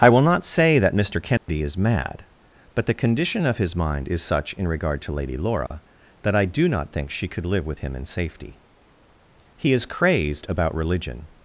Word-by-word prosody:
"I 120 - +12
will 125 +2 +7
not 175 +3 +4
say 160 -4 +6
that - - +3
Mister 100 -1 +1
Kennedy 90 - -2
is 75 +1 -4
mad; 105 +2 -1 0.5
but - - -2
the - - -1
condition 170 - +2
of 120 -5 0
his 90 -4 0
mind 75 -5 -2
is 85 +1 +1
such - - 0
in 95 - -4
regard 75 -3 -3
to 80 - -7
Lady 70 -3 -5
Laura - - -4 0.4
that 105 - +1
I 100 -2 +4
do 160 - +2
not 75 - -3
think 70 -1 -6
she 65 - -3
could - - -8
live 95 0 -1
with 75 -2 -7
him 70 -3 -7
in 65 +2 -9
safety. 85 -3 -6 1.0
He - - +1
is 125 -2 +3
crazed 105 - +1
about 80 - 0
religion." 80 -4 -4
90 Hz, 205 wpm, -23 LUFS, 75-120 Hz, 1.0 s, I